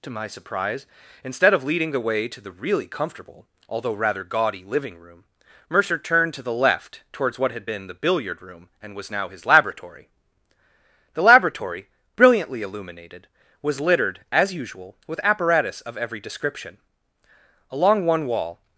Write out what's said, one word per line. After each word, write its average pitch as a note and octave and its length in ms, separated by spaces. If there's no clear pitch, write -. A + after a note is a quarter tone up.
To - 80
my A2 180
surprise, G#2 600
instead F3+ 300
of D3 100
leading D#3+ 280
the C3+ 80
way A2 280
to A#2 140
the G2+ 100
really B2+ 360
comfortable, - 580
although A#2 240
rather G2+ 300
gaudy G#2 400
living A2 340
room, E2+ 280
Mercer F3+ 300
turned E3 340
to C#3 80
the A#2+ 120
left, A#2+ 500
towards B2+ 260
what B2+ 120
had A2+ 160
been G2+ 240
the F2+ 60
billiard C#3 460
room, F2+ 280
and G#2 140
was G2 160
now G2+ 180
his F2+ 160
laboratory. G#2+ 640
The D#3+ 80
laboratory, E3 680
brilliantly E3+ 460
illuminated, F2+ 640
was C#3 200
littered, C#3+ 400
as F#3 240
usual, G#2 400
with D#3+ 160
apparatus E3 600
of A#2+ 140
every A2+ 240
description. - 580
Along F3+ 360
one D#3+ 200
wall F2 340